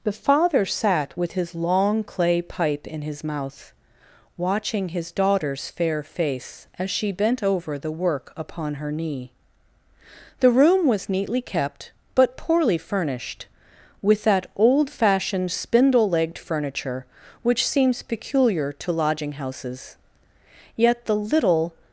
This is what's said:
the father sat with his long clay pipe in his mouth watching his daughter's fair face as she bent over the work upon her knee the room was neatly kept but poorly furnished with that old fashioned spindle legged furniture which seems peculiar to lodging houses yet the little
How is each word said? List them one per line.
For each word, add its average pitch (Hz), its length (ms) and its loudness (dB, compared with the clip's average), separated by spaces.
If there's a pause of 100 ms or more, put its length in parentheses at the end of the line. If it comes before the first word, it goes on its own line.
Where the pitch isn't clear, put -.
the 208 80 -2
father 285 540 2
sat 175 520 0
with 175 160 -2
his 175 220 -4
long 190 480 0
clay 175 380 0
pipe 156 460 -2
in 151 140 -8
his 147 220 -6
mouth 147 500 -6 (640)
watching 190 520 -2
his 165 220 -6
daughter's 190 580 0
fair 160 340 -2
face - 640 -6 (100)
as 190 120 -4
she 208 220 -2
bent 214 320 0
over 180 340 -2
the 156 140 -6
work 160 460 -2
upon 156 380 -6
her 147 180 -6
knee 151 380 -6 (1080)
the 254 120 6
room 320 360 4
was 214 220 0
neatly 196 320 -2
kept - 500 -4 (240)
but 262 220 4
poorly 320 400 2
furnished 156 680 -4 (540)
with 208 220 2
that 196 320 2
old 269 340 4
fashioned 190 600 0
spindle 247 580 2
legged 165 300 0
furniture 139 640 -6 (380)
which 240 240 0
seems 262 360 0
peculiar 208 680 0
to - 220 -6
lodging 156 400 -2
houses 131 640 -8 (800)
yet 233 300 2
the 214 100 2
little 208 580 2 (180)